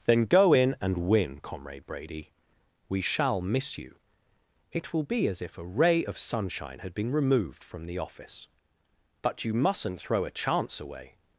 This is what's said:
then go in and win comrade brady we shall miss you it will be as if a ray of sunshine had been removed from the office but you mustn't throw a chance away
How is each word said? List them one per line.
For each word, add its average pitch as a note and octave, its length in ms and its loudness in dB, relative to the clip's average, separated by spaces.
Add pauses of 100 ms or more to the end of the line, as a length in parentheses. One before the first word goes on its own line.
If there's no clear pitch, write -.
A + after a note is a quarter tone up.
then A#2 200 6
go F3+ 280 6
in C3 280 6
and F#2+ 180 0
win F2 420 2
comrade C#2 460 -12
brady D#2 460 -10 (560)
we F#2+ 140 0
shall A#2+ 400 0
miss A2 360 -2
you C2 180 -14 (760)
it - 220 -6
will D#3 100 0
be G#3+ 240 0
as F#2 140 -2
if E2+ 160 -8
a F2 80 -8
ray D#3+ 400 2
of G#2 120 -6
sunshine F2 640 -4
had F2+ 140 -8
been A2+ 180 -2
removed C3+ 520 2
from E2 220 -12
the F2 120 -6
office - 500 -8 (760)
but - 220 -2
you A2+ 100 0
mustn't A#2 460 0
throw G2 260 0
a D2 60 -6
chance - 480 -2
away C#2 360 -12 (240)